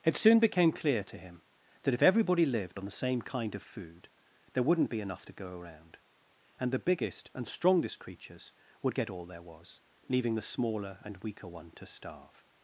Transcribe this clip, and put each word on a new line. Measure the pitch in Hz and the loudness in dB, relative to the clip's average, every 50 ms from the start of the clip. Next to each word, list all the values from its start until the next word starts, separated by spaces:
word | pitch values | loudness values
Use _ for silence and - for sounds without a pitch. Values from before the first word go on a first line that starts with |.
| - | 2
It | 170 151 | 2 0
soon | - - 220 226 226 | 6 6 8 8 8
became | 226 220 - 180 175 165 | 6 4 4 4 4 4
clear | 160 - - 151 127 107 98 | 4 2 0 0 2 2 -2
to | - - | -4 -10
him | 92 90 90 87 85 _ _ _ _ _ _ _ _ - | -12 -12 -12 -14 -16 _ _ _ _ _ _ _ _ 0
that | 139 120 | 0 2
if | 117 | 6
everybody | 139 175 185 226 202 165 180 170 170 | 6 6 6 6 2 2 4 4 4
lived | 139 123 110 95 87 - | 2 2 0 -2 -4 -6
on | 98 95 | -8 -8
the | 98 | -8
same | - - 131 127 127 120 | -6 -4 -2 0 0 -2
kind | - - - 123 117 107 98 | -2 -4 -4 -4 -2 -2 -4
of | 98 - | -6 -10
food, | - - 107 90 82 82 87 - - _ _ _ _ _ _ _ _ _ | -10 -12 -10 -10 -10 -14 -18 -20 -20 _ _ _ _ _ _ _ _ _
there | 131 120 | 0 2
wouldn't | 139 170 160 147 - | 2 4 2 2 0
be | - 110 | 0 -4
enough | 104 98 90 - - | -2 -4 -6 -6 -8
to | - 95 | -16 -12
go | - 98 92 90 90 | -10 -10 -8 -8 -10
around, | 87 85 80 78 82 82 - - _ _ _ _ _ _ _ _ _ _ _ - | -10 -12 -14 -16 -20 -20 -20 -20 _ _ _ _ _ _ _ _ _ _ _ -4
and | 131 127 | -2 -2
the | 123 120 | -2 0
biggest | - 175 185 - 120 95 - - - - _ | 2 0 2 2 0 -4 -4 -8 -18 -12 _
and | 135 120 | -10 -8
strongest | - - - - 185 185 180 127 107 - - | -8 -8 2 4 4 6 6 2 0 -6 -10
creatures | - - 92 - - - 87 87 - - _ _ _ _ _ _ - | -12 -14 -12 -14 -14 -18 -18 -18 -18 -20 _ _ _ _ _ _ -2
would | 131 120 | 0 0
get | - 113 - | 0 -2 -2
all | 98 90 87 | -4 -8 -8
there | 87 87 85 | -10 -12 -12
was, | 85 87 80 80 87 - - - _ _ _ _ _ - | -12 -14 -16 -16 -18 -20 -20 -20 _ _ _ _ _ 0
leaving | 127 127 117 120 113 | 0 2 2 2 0
the | 110 | 0
smaller | 104 - - - 120 113 110 104 101 98 95 95 - | -2 -4 -4 -2 -2 0 -2 -4 -6 -8 -10 -12 -12
and | 104 101 92 - | -12 -12 -8 -8
weaker | 107 104 - - | -10 -10 -10 -12
one | 90 85 85 82 82 | -12 -12 -12 -14 -14
to | - - - | -16 -16 -18
starve. | - - - - 87 78 71 71 - _ - _ _ _ _ | -16 -16 -14 -12 -12 -12 -14 -18 -20 _ -20 _ _ _ _